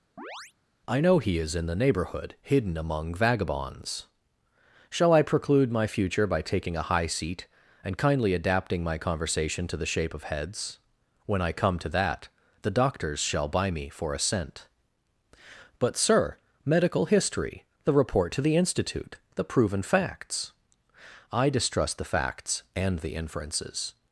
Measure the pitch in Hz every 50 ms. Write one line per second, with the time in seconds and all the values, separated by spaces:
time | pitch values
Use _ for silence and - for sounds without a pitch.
0 | _ _ _ - 381 - 807 906 - - _ _ _ _ _ _ _ - 113 135
1 | 156 180 185 165 - 107 87 82 80 78 80 85 82 82 85 92 127 139 107 92
2 | 82 - - 71 - - - _ _ - 139 139 113 95 82 80 80 80 78 78
3 | 80 80 85 87 113 113 123 107 98 78 71 67 69 65 55 - - - - -
4 | - _ _ _ _ _ _ _ _ _ _ _ _ _ _ - - _ - -
5 | 175 170 165 156 147 - - 147 - - 143 139 135 120 117 113 107 107 - -
6 | 98 87 - - 104 95 87 80 - - - 92 - 92 85 80 76 - 87 85
7 | 85 82 - - - 82 92 - - _ _ _ _ _ _ _ - 98 92 -
8 | - 143 143 135 113 98 90 85 85 95 92 95 - - 95 87 85 82 80 76
9 | - 95 82 78 80 78 - 80 78 78 - - 90 85 - 76 82 - - 87
10 | 82 82 - 76 - - 76 73 76 85 104 - - - - _ _ _ _ _
11 | _ _ _ _ _ - 104 92 90 82 80 - - 98 90 85 - 82 78 90
12 | 98 87 65 - - - _ _ _ _ _ _ - 107 95 123 127 135 - -
13 | - 78 73 73 - - - 78 73 76 82 90 95 98 87 78 69 69 - -
14 | 82 76 71 69 - - 113 95 78 - _ - - _ _ _ _ _ _ _
15 | _ _ _ _ _ _ - _ - - - - - _ _ _ 127 113 - -
16 | - - 220 196 95 73 - _ _ _ _ _ _ 139 156 175 170 170 - 175
17 | 180 - 208 196 - - - - 76 53 - - _ _ _ _ _ - 139 143
18 | 131 - - 104 90 85 - - 135 156 156 170 180 - - - 104 - - -
19 | - - - - _ _ _ - 180 - - 135 113 98 101 98 95 - - 190
20 | 180 - - - - _ - - - - _ _ _ _ _ _ _ _ _ -
21 | - - - - - _ - 117 131 147 135 123 - - - - 78 - - -
22 | 95 - - 85 65 64 - - _ - - - - _ _ 95 92 95 92 82
23 | 80 80 - 80 82 80 - 76 76 76 - - - - - - - - - _
24 | _ _